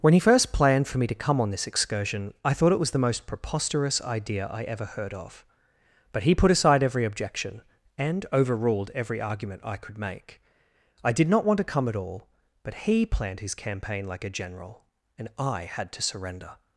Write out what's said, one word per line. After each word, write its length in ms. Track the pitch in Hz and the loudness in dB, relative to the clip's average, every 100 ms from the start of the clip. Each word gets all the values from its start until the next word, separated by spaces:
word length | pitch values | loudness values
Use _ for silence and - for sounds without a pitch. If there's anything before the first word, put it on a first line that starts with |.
When 120 | 156 | 8
he 40 | 175 | 8
first 320 | 220 254 - | 8 6 6
planned 360 | - 139 135 139 | 4 6 6 2
for 100 | 127 | 0
me 80 | |
to 180 | 120 113 | 0 0
come 160 | - 135 | 0 2
on 120 | 107 | 2
this 160 | 98 - | -2 -4
excursion, 680 | - - 104 101 104 101 - | -4 -2 -2 -2 -4 -8 -4
I 100 | 135 | -2
thought 160 | 139 165 | 4 4
it 80 | 185 | 4
was 140 | 170 | 0
the 80 | 139 | 2
most 260 | 120 117 - | 0 0 -6
preposterous 760 | - - 151 - 151 143 - | -12 -6 -4 -2 -2 0 -2
idea 460 | - 113 107 101 98 | -4 -6 -4 -6 -4
I 160 | 110 | -8
ever 220 | 110 107 | -8 -8
heard 280 | 107 - 98 | -8 -8 -8
of. 320 | 98 82 - _ _ _ _ _ _ _ | -10 -14 -18 _ _ _ _ _ _ _
But 100 | 113 | 0
he 140 | 117 180 | 4 6
put 160 | 190 | 6
aside 320 | 180 165 143 | 6 6 6
every 200 | 135 127 | 4 2
objection, 580 | 110 104 101 - 101 110 _ _ _ - | -2 -2 -8 -6 -10 -12 _ _ _ -6
and 260 | 143 180 196 | -4 -4 0
overruled 600 | 135 127 117 117 104 98 | 2 2 2 2 2 -2
every 260 | 131 117 110 | -6 -6 -6
argument 420 | 107 107 104 95 | -4 -6 -8 -10
I 120 | 113 101 | -10 -10
could 220 | - 107 | -12 -8
make. 420 | 104 92 - - _ _ _ _ _ _ | -8 -8 -16 -20 _ _ _ _ _ _
I 100 | 120 | -2
did 160 | 117 160 | 2 4
not 160 | 220 | 4
want 140 | 208 208 | 4 2
to 60 | |
come 240 | 196 147 123 | 0 0 0
at 80 | 107 | -4
all, 320 | 92 95 _ _ _ _ | -6 -12 _ _ _ _
but 240 | - - - | -14 -6 0
he 200 | 226 226 | 2 2
planned 340 | - 101 92 | 0 -2 -6
his 160 | 101 - | -8 -8
campaign 500 | 110 98 104 101 95 | -8 -8 -6 -6 -6
like 160 | 90 | -8
a 80 | 101 | -8
general, 540 | 98 92 90 87 - _ _ _ - | -8 -10 -12 -16 -18 _ _ _ -14
and 120 | 113 - | -12 -6
I 260 | 139 101 | -4 -4
had 280 | 87 - 95 | -8 -8 -8
to 120 | - | -6
surrender." 560 | - 101 92 90 87 - _ | -6 -6 -10 -10 -14 -20 _